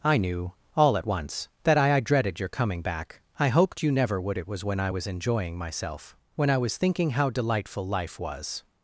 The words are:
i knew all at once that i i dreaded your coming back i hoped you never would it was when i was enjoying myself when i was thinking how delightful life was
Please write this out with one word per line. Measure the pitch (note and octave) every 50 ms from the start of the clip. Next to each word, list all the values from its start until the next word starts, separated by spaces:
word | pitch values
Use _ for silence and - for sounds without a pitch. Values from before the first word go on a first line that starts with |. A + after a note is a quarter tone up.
| -
i | D3+ D3+
knew | B2 F#2+ F2+ F2+ F2 F2+ F2+ - _ _ _ _
all | D#3 D3+ C#3+ A2
at | F#2 E2
once | A2 G2 E2+ D2+ - - - - _ _ _ _
that | E3 D3+
i | D3 C#3 C#3+ C#3+
i | C#3
dreaded | A#2 - C#3+ C3+ A#2+ G2+ E2+ -
your | G2 F2
coming | - - B2 G#2 F#2 F2
back | E2 F#2 E2 D#2+ D#2+ _ - - _ _ _ -
i | D3 C3
hoped | A2+ D#3+ F#3 F3+ - - -
you | D3+
never | C3+ C3 B2+ - G#2 F#2
would | F2+ G2+ G2
it | F#2+ E2+
was | F#2 G#2 F2+ G2
when | G2+ G2 F#2+
i | G2
was | F#2+ F#2 F#2 -
enjoying | G#2 F#2 F2+ - A#2+ A#2 A2 F#2 E2+ E2+
myself | F2 E2+ E2 - - - D#2+ D2 D2 - - - _ _ _ _
when | - D3 C#3
i | C#3
was | C3 B2 A#2 -
thinking | - F#3 F#3 F3 - F3 D#3
how | A#2+ C3+ D3 C3+
delightful | G#2+ C3 A2+ A#2 A2+ G#2+ G2 - - G#2 F#2+
life | F#2+ G2+ F#2 F2 - -
was | - F2 D2+ C#2+ C2+ D2+ - - - _ _ _ _